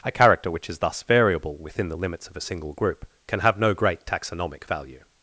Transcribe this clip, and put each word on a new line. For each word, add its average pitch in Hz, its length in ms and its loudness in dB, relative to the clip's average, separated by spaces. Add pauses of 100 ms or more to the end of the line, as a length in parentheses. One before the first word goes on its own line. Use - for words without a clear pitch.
A - 80 -2
character 110 380 6
which 82 200 -6
is 85 100 -10
thus - 240 -2
variable 87 540 2
within 80 320 -6
the 80 60 -6
limits 87 320 -6
of - 80 -20
a - 60 -10
single 80 320 -10
group 87 320 -4 (220)
can 98 140 -4
have 87 180 2
no 107 140 2
great 95 320 -2
taxonomic 85 600 -8
value. 76 400 -10 (200)